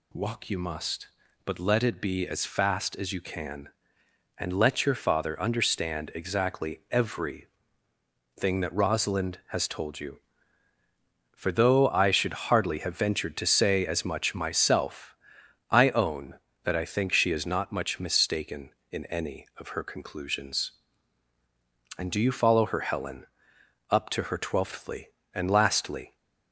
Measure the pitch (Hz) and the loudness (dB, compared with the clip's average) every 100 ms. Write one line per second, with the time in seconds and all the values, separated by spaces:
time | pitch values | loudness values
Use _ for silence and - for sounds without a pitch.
0 | _ 82 107 110 - 92 90 80 - - | _ -6 -6 -6 -6 -4 -4 -6 -6 -8
1 | - _ _ _ - 92 92 107 120 101 | -12 _ _ _ -6 -2 2 4 2 0
2 | 101 92 82 82 - - 98 95 - - | -2 -2 -2 -4 -4 0 0 0 -4 -6
3 | 95 95 - - 73 71 69 _ _ _ | -6 -6 -8 -8 -8 -10 -14 _ _ _
4 | _ _ _ - 92 92 117 - - 131 | _ _ _ -8 -4 4 4 4 -2 0
5 | - 80 78 78 95 117 - - 82 78 | 0 0 0 -2 -2 0 0 0 -2 -4
6 | 78 85 85 98 92 - 80 76 _ 120 | -6 -8 -4 -2 -2 -2 -6 -6 _ 0
7 | 110 - 78 67 - _ _ _ _ _ | 0 -4 -6 -6 -18 _ _ _ _ _
8 | _ _ _ - 98 95 90 95 98 110 | _ _ _ -2 0 0 0 0 2 2
9 | - 98 92 90 _ 92 - - 76 - | 0 0 -2 -6 _ -6 -4 -4 -6 -6
10 | 71 67 _ _ _ _ _ _ _ _ | -12 -12 _ _ _ _ _ _ _ _
11 | _ _ _ _ 98 90 120 131 135 87 | _ _ _ _ -2 4 6 6 4 4
12 | 98 - 92 - - 120 92 78 90 85 | 4 2 -2 -6 4 4 4 -2 -4 -2
13 | 104 104 82 78 87 - 104 98 85 82 | 0 0 -4 -4 0 2 4 4 2 -2
14 | 90 78 - 95 82 - - 110 69 - | -2 -2 -4 -2 -2 0 4 4 2 -8
15 | - _ - - - _ _ 113 131 117 | -20 _ -20 -20 -20 _ _ 6 8 6
16 | 90 71 73 - _ _ - 82 85 - | 0 -2 -10 -18 _ _ -2 0 0 -2
17 | 95 - 92 78 82 90 101 98 87 - | 2 2 2 0 0 -2 -2 -4 -4 -4
18 | 92 - - 80 76 73 69 _ _ 85 | 0 2 2 0 -4 -10 -10 _ _ -8
19 | 73 85 80 67 - - - - 76 92 | -4 -4 -4 -8 -16 -16 -8 -8 -6 -12
20 | - 78 71 - 69 - - _ _ _ | -10 -10 -6 -6 -4 -6 -6 _ _ _
21 | _ _ _ _ _ _ _ _ _ - | _ _ _ _ _ _ _ _ _ -8
22 | 92 - 123 - 113 113 107 76 - 73 | -4 2 0 4 6 6 4 0 -2 -4
23 | 67 65 - _ _ _ _ _ _ 110 | -4 -10 -16 _ _ _ _ _ _ 0
24 | - - - 87 - 95 95 - - 69 | 0 -4 -2 -4 0 0 0 -6 -10 -10
25 | - _ _ 92 90 104 107 - - 69 | -10 _ _ -4 2 4 4 2 -4 -10
26 | 64 _ _ _ _ | -10 _ _ _ _